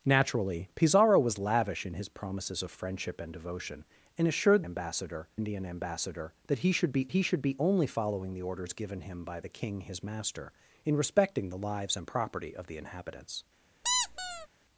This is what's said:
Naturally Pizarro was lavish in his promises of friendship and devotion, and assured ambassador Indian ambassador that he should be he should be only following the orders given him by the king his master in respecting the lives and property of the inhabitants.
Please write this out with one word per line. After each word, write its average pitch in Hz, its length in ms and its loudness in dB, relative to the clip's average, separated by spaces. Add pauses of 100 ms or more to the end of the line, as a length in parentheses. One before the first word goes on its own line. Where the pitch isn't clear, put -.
Naturally 104 680 4
Pizarro 196 460 8
was 120 180 2
lavish 104 480 0
in 92 80 -4
his - 160 -6
promises 95 540 -6
of 90 80 -8
friendship 92 500 -6
and 82 100 -8
devotion, 87 540 -8 (320)
and 170 100 4
assured 202 360 6
ambassador 85 720 -6
Indian 104 320 -2
ambassador 87 680 -6 (140)
that 131 140 0
he 180 120 4
should 160 180 2
be 131 200 0
he 190 120 4
should 165 180 0
be 135 180 0
only 175 260 6
following 104 480 -2
the 92 100 -4
orders 90 300 -4
given 98 280 -6
him 87 220 -8
by 85 160 -6
the - 100 -10
king 101 320 -4
his 92 220 -10
master 104 480 -6 (320)
in 151 140 2
respecting 143 540 2
the 90 80 -8
lives 101 360 -2
and 90 120 -6
property 104 480 -4
of 90 120 -10
the 80 120 -8
inhabitants. - 680 -12 (1300)